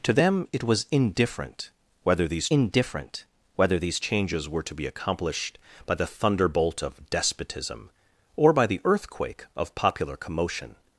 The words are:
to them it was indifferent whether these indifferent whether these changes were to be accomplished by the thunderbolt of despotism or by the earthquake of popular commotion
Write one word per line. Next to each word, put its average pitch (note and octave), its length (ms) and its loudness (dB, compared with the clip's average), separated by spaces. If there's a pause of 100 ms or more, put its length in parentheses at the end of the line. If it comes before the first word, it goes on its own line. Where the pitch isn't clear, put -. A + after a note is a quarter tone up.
to A#2 100 2
them F3+ 380 4
it C3+ 120 -4
was A2+ 280 2
indifferent A#2+ 800 0 (320)
whether F2 240 2
these D#2+ 220 -4
indifferent B2 760 0 (300)
whether F#2 220 4
these E2+ 200 -2
changes F2 500 -2
were D#2+ 140 -4
to - 120 -10
be D2 120 -6
accomplished - 720 -4 (280)
by F#2 100 0
the F2 100 0
thunderbolt F2 760 0
of C#2+ 280 -10
despotism - 800 -6 (460)
or D#3 160 8
by C3+ 140 4
the G2 180 -2
earthquake - 600 -2 (120)
of E2+ 180 -4
popular F2 420 0
commotion E2 600 -6 (240)